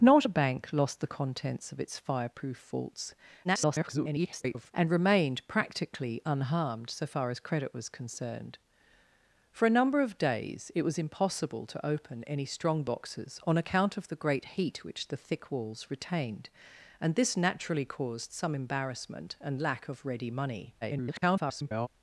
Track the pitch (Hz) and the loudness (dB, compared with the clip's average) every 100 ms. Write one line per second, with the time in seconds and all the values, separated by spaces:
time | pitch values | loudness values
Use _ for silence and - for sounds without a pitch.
0 | 233 294 269 165 139 131 - 147 139 - | 12 10 8 2 2 0 0 2 2 0
1 | 151 - 135 131 135 127 - 135 - - | -6 -2 -2 -2 -4 -4 -8 -8 -8 -6
2 | - 135 120 - 139 123 - 127 127 - | -2 -2 -2 -6 -8 -8 -6 -6 -6 -10
3 | - - - - 180 190 156 156 160 147 | -14 -14 -20 -6 0 4 4 2 0 -2
4 | 143 147 175 - 131 117 - - 165 170 | 0 0 -2 -2 -6 -6 -6 0 4 4
5 | 185 202 147 123 - 220 - - 165 - | 6 6 4 0 -2 -2 -2 -6 -6 -4
6 | 127 113 - 139 131 170 147 113 117 - | -4 -2 -2 0 0 0 0 -4 -8 -6
7 | 151 151 123 120 - 160 135 123 - - | -4 -2 -2 -4 -2 -2 -2 -8 -10 -10
8 | 120 - 123 117 117 - _ _ _ _ | -10 -8 -8 -8 -10 -16 _ _ _ _
9 | _ _ _ _ _ - 226 240 262 285 | _ _ _ _ _ 2 6 6 6 4
10 | 254 190 151 110 - - - 175 160 151 | 2 2 2 2 -2 -8 -4 0 0 0
11 | 156 - 196 - 151 117 113 - 147 151 | -4 0 0 0 -4 -4 -8 -4 -2 -2
12 | - 120 117 143 135 - 165 156 127 117 | -4 -12 -6 -4 -4 -2 0 2 0 -4
13 | - - - - - 165 - 185 202 - | -6 -10 -10 -4 2 2 4 2 2 0
14 | - 156 156 135 - - 170 - 82 - | -8 -2 0 0 -2 -2 -2 -4 -12 -10
15 | - 143 - 156 - 135 110 110 - 135 | -6 -8 -4 -6 -4 -6 -4 -8 -10 -10
16 | - 175 123 98 - - - - - - | -4 -2 -2 -6 -12 -20 -20 -20 -20 -2
17 | 160 165 247 180 180 - - 156 131 - | 0 2 2 2 2 0 -2 -2 -2 -4
18 | 127 117 - - 170 143 123 139 135 123 | -4 -4 -10 -4 -2 -2 -2 -2 -2 -6
19 | - - 82 - 147 135 156 127 - 135 | -10 -12 -12 -10 -6 -2 0 -2 -6 -8
20 | 139 120 120 123 139 107 - _ 107 135 | -6 -4 -4 -4 -4 -4 -10 _ -4 -2
21 | 127 - 180 190 147 - 143 110 120 _ | -4 0 2 2 0 -4 -4 -2 -4 _